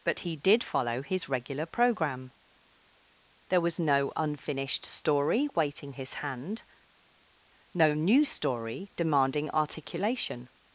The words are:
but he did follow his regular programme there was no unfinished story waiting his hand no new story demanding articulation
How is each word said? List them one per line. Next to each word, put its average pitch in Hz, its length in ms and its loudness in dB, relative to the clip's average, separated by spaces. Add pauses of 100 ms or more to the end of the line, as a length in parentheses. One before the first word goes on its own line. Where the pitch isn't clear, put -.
but - 180 0
he 170 160 -2
did 196 280 4
follow 123 380 0
his 185 280 -4
regular 135 360 -2
programme 151 640 0 (1160)
there 185 120 4
was 165 180 0
no 143 360 2
unfinished 139 720 -2
story 160 720 2
waiting 143 380 -2
his 131 220 -8
hand 143 480 -6 (1120)
no 156 200 4
new 196 300 4
story 127 720 -4
demanding 151 540 2
articulation 156 1000 -4 (240)